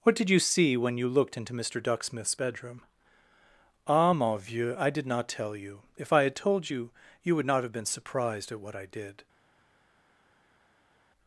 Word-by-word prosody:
What 230 -1 +6
did 225 -4 +1
you 185 - +8
see 165 -5 +5
when 120 0 0
you 125 +1 0
looked 130 +1 +1
into 115 0 -9
Mister 120 0 -4
Ducksmith's 115 -1 -2
bedroom?" 120 -1 -6 1.0
"Ah, 160 +4 +6
mon 115 -10 +1
vieux, 115 +4 -4
I 140 +1 +1
did 150 -2 -5
not 120 -1 -2
tell 105 -1 -6
you. 100 +2 -15
If - - -6
I 150 -3 +8
had 135 0 -1
told 195 -6 0
you, 120 -5 -6 0.3
you 170 -2 +2
would 145 - -1
not 135 -2 +3
have 125 - -7
been 115 -1 -8
surprised 110 0 -3
at 110 - -9
what 105 +1 -14
I 95 -1 -11
did. 100 0 -13
120 Hz, 180 wpm, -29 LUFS, 110-145 Hz, 1.0 s, you